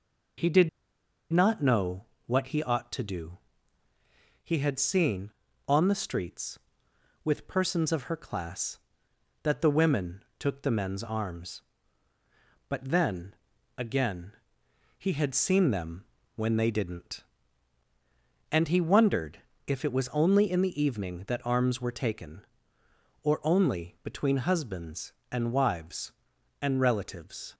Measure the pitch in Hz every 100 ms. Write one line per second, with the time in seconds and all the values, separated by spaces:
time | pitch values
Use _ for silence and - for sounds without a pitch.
0 | _ _ _ - 170 165 165 _ _ _
1 | _ _ _ 170 196 220 139 113 92 92
2 | - _ - 127 127 151 123 120 - -
3 | 104 90 82 90 _ _ _ _ _ _
4 | _ _ _ _ - 160 143 135 - 190
5 | 160 95 101 _ _ _ - 147 185 202
6 | - 113 87 - - - _ _ _ _
7 | _ _ 156 147 - 190 185 170 160 156
8 | - 160 - 98 85 87 - - _ _
9 | _ _ _ _ 151 135 160 143 160 117
10 | 90 92 _ _ 143 135 143 110 95 95
11 | 110 110 98 85 90 - _ _ _ _
12 | _ _ _ _ _ _ _ 135 131 170
13 | 139 90 92 - _ _ _ - 120 135
14 | 120 90 87 - _ _ _ _ _ _
15 | 196 147 143 - - 190 165 98 82 87
16 | - _ _ - 110 113 113 107 90 87
17 | _ - _ _ _ _ _ _ _ _
18 | _ _ _ _ _ 160 156 180 160 202
19 | 220 98 80 - _ _ - 139 143 127
20 | 127 151 170 202 208 180 185 - 147 107
21 | 92 87 95 120 120 123 127 120 123 123
22 | 123 107 78 82 _ _ _ _ _ _
23 | _ _ 147 151 156 185 175 92 87 _
24 | - - 139 135 131 180 127 92 82 80
25 | - _ _ 123 120 127 127 117 80 -
26 | - _ _ _ _ _ 143 131 127 107
27 | 95 90 80 - -